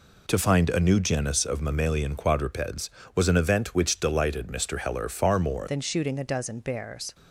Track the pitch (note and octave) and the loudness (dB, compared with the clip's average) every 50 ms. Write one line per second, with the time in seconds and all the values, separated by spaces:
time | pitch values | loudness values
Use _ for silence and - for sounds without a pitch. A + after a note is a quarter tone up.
0 | _ - - - _ - - F#2+ - G#2 F#2+ F2+ E2+ D#2+ - F2 E2+ F2+ G2 G#2 | _ -20 -20 -18 _ 0 0 2 4 4 6 6 6 4 2 2 4 4 4 4
1 | F#2 - E2+ D2 D2 C#2+ C#2 - - B1+ C#2 C#2 D#2 D2+ C#2+ D2+ D#2 D#2+ D#2 D2+ | 4 2 0 0 0 -2 -2 -2 -2 -2 -4 -4 -2 -2 0 0 0 0 0 0
2 | D2 C#2 D2 - - D#2+ D2+ C#2+ C#2+ B1+ - - D2+ - - - - - _ - | -2 -4 -6 -2 0 0 0 2 0 -4 -4 -6 -6 -6 -6 -10 -10 -12 _ -20
3 | - - _ F#2 F2+ F2+ F2 F2 D#2+ D#2+ G2+ G#2 A2+ - - F2+ E2+ - - - | -20 -4 _ 2 4 4 4 4 4 4 2 2 2 0 0 0 2 2 0 0
4 | - D2+ D#2 D#2 D2+ D2+ D2 C#2 B1 B1+ C2+ C2 - - D#2+ D2 - B1+ B1 B1 | 0 0 2 2 0 0 -2 -4 -8 -8 -6 -6 -6 -6 -6 -6 -6 -4 -4 -4
5 | A1+ A1+ - - - F#2 G2+ F#2+ E2+ D2 C2 A#1+ G1+ - C#3+ C#3+ C#3 - - E3+ | -6 -6 -4 0 0 2 2 2 2 0 -2 -4 -4 -6 -6 -6 -4 -4 -4 -2
6 | D3+ C#3+ C3+ C#3 C#3 - C3+ B2+ B2 - A2 A#2+ - C3+ B2 A2+ G#2+ A2 B2 A#2+ | -2 -2 -4 -6 -4 -4 -4 -4 -4 -6 -10 -8 -6 -6 -6 -6 -8 -12 -12 -12
7 | - - - _ - - | -12 -12 -12 _ -20 -20